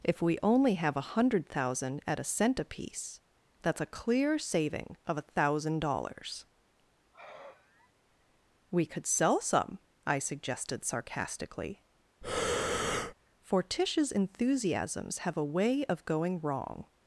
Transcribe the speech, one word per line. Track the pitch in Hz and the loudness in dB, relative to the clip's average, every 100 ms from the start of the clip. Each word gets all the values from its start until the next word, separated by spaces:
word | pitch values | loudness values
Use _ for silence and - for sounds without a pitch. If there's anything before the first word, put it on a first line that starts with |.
If | - - | 0 2
we | 170 165 | 2 4
only | 208 247 269 | 6 6 6
have | 185 160 139 | 4 2 0
a | - | 0
hundred | 226 247 214 139 | 2 4 4 0
thousand | 147 127 127 131 139 - | -2 0 0 -2 -4 -2
at | 151 | -2
a | |
cent | 147 - 220 262 | -2 2 2 2
apiece, | - - - - - - _ _ _ _ | -4 -8 -8 -8 -12 -14 _ _ _ _
that's | 170 - | -2 0
a | 156 | -4
clear | - - 247 285 311 | -4 0 2 2 0
saving | - 175 151 - - - | 0 0 0 -4 -8 -10
of | - 147 | -4 -4
a | - | -2
thousand | - 147 151 156 156 | 2 2 2 0 0
dollars." | 151 110 58 - - - - _ _ _ _ _ _ - - - - - _ _ _ _ _ _ _ _ _ _ _ | 0 0 -2 -8 -12 -14 -16 _ _ _ _ _ _ -20 -18 -16 -18 -20 _ _ _ _ _ _ _ _ _ _ _
"We | 180 160 | 0 0
could | - - | -4 -2
sell | - 170 320 | 2 4 4
some," | - 147 - 190 _ _ - | 2 2 0 -8 _ _ -2
I | 143 | -2
suggested | - 147 - 120 - 127 - | -2 -6 -6 -6 -6 -6 -4
sarcastically; | 123 - - 98 - - - 82 - _ _ _ _ - - - - - - - - - - _ _ | -4 -6 -6 -6 -6 -8 -8 -10 -10 _ _ _ _ -6 -2 0 0 -2 -2 -2 -2 -6 -12 _ _
for | - 190 | 0 0
Tish's | 180 - 381 - 285 | 0 -2 0 2 2
enthusiasms | 208 190 - 240 269 202 113 95 - - - | 2 0 0 0 2 2 0 -2 -6 -6 -4
have | 180 156 | -2 -2
a | |
way | 147 165 220 269 | 0 2 2 2
of | 285 175 | 0 -2
going | - 156 175 180 | 0 0 0 0
wrong. | 156 135 - - - _ | -2 -2 -4 -10 -14 _